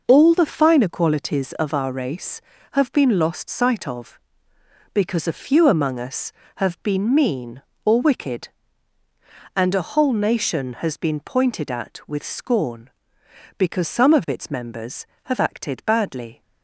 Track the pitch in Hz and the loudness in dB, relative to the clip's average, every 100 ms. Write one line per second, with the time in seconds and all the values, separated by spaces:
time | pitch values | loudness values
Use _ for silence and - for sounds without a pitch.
0 | - 277 320 339 311 - 311 320 185 - | 6 6 8 4 0 2 4 4 2 0
1 | 165 151 - 143 131 - 151 147 135 131 | 0 0 -2 -4 -4 -6 -2 -2 -2 -4
2 | 127 175 - - _ _ _ - 262 294 | -6 -8 -10 -16 _ _ _ -2 0 2
3 | 269 190 160 - - - 247 226 - 123 | 4 4 2 -2 -12 -2 0 0 -4 -8
4 | 117 _ _ _ _ _ _ _ _ - | -10 _ _ _ _ _ _ _ _ -2
5 | 185 175 - - - 294 320 165 143 127 | 0 -2 -2 -6 2 4 6 4 0 -4
6 | 127 - - _ _ - 190 - 214 190 | -8 -8 -12 _ _ -4 -4 -2 -2 -2
7 | 208 285 262 131 120 120 _ _ - 233 | 2 2 2 -2 -8 -14 _ _ 0 2
8 | 294 254 143 120 - _ _ _ _ _ | 2 -2 -6 -8 -10 _ _ _ _ _
9 | _ _ _ - - - 185 185 170 - | _ _ _ -20 -8 -2 0 0 -2 2
10 | 294 220 208 233 - 151 127 123 165 - | 2 2 0 0 -2 -4 -4 -4 -6 -2
11 | 160 151 - 254 262 - 143 120 - - | -4 -4 -2 0 0 -2 -6 -6 -8 -14
12 | - 147 - - - 233 139 117 123 _ | -8 -8 -8 -14 -2 0 0 -6 -18 _
13 | _ _ _ - - _ 180 - 170 - | _ _ _ -20 -20 _ -2 -2 -4 2
14 | 262 311 165 110 - 135 120 113 117 - | 4 4 2 -8 -6 -8 -6 -8 -10 -12
15 | - _ - 254 170 - - 127 - 226 | -18 _ -6 -2 -2 -4 -8 -6 -2 0
16 | 190 127 117 117 _ _ | -2 -6 -10 -14 _ _